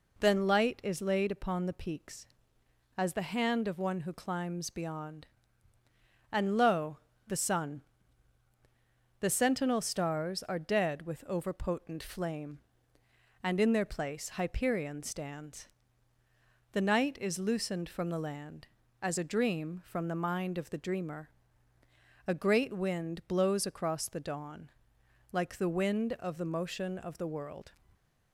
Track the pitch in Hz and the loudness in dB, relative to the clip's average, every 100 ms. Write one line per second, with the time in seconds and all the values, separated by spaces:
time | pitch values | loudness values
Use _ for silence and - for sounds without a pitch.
0 | _ - 208 196 196 202 233 - 202 180 | _ 2 4 6 6 6 4 0 -4 -2
1 | 190 190 202 190 - 180 180 - - 156 | 2 2 2 -2 -2 0 0 -2 -6 -6
2 | - - - _ _ _ _ _ _ - | -8 -18 -18 _ _ _ _ _ _ -2
3 | 185 202 165 220 233 233 208 175 190 185 | 0 0 -2 0 2 2 0 0 0 0
4 | 160 175 - 175 175 175 170 - 165 156 | -4 -6 -4 -2 -2 -4 -6 -6 -6 -6
5 | 151 156 - _ _ _ - _ _ _ | -8 -12 -18 _ _ _ -20 _ _ _
6 | _ _ _ 208 196 214 240 175 156 151 | _ _ _ 2 4 6 6 6 0 -8
7 | _ _ - 185 - 180 147 143 _ _ | _ _ -6 -2 2 0 0 -8 _ _
8 | _ _ _ _ _ _ _ _ _ _ | _ _ _ _ _ _ _ _ _ _
9 | _ _ 196 - 247 262 262 240 - - | _ _ 0 4 4 4 2 2 0 0
10 | 170 156 165 190 - 180 156 208 170 147 | 2 2 -2 -4 -4 -6 2 2 4 0
11 | 165 151 - 175 185 175 - 170 - 160 | -6 -8 -4 -2 -2 -4 -2 -2 -4 -10
12 | - - 170 156 147 147 _ _ _ _ | -8 -4 -4 -4 -8 -12 _ _ _ _
13 | _ _ _ _ 185 185 220 220 196 - | _ _ _ _ -2 4 6 4 2 -2
14 | 143 151 - - 175 - 254 214 143 147 | -6 -6 -8 -2 0 2 2 0 -2 -6
15 | 151 - 143 143 151 - - _ _ _ | -8 -6 -8 -8 -12 -14 -18 _ _ _
16 | _ _ _ _ _ _ _ 202 196 214 | _ _ _ _ _ _ _ 0 4 4
17 | 277 277 196 170 190 233 - 185 170 - | 4 0 -4 -2 0 0 -2 -4 -4 -4
18 | 170 165 156 147 147 156 - _ _ _ | -2 -2 -4 -6 -12 -16 -20 _ _ _
19 | 190 180 160 208 240 165 156 180 - 175 | -2 -2 0 2 2 0 -4 -8 -6 -4
20 | 170 170 175 180 185 175 151 165 185 190 | -2 0 0 0 -2 -4 -4 -6 -2 -4
21 | 160 151 151 _ _ _ _ _ _ _ | -4 -8 -14 _ _ _ _ _ _ _
22 | - - - 170 196 214 269 190 190 175 | -20 -8 -2 2 6 4 4 0 0 0
23 | 165 170 - 185 190 196 190 - 170 160 | -2 -6 0 4 4 4 0 -2 -2 -2
24 | - 165 147 147 147 156 160 _ _ _ | -4 -6 -6 -6 -8 -12 -16 _ _ _
25 | _ _ _ 180 180 - 180 170 196 208 | _ _ _ -2 -2 0 0 2 2 2
26 | 226 - 180 156 165 165 175 - 185 185 | 0 -2 -4 -2 -2 -2 -2 -4 -4 -4
27 | 170 160 170 151 143 - - - _ _ | -8 -6 -4 -4 -8 -12 -16 -20 _ _
28 | _ _ _ | _ _ _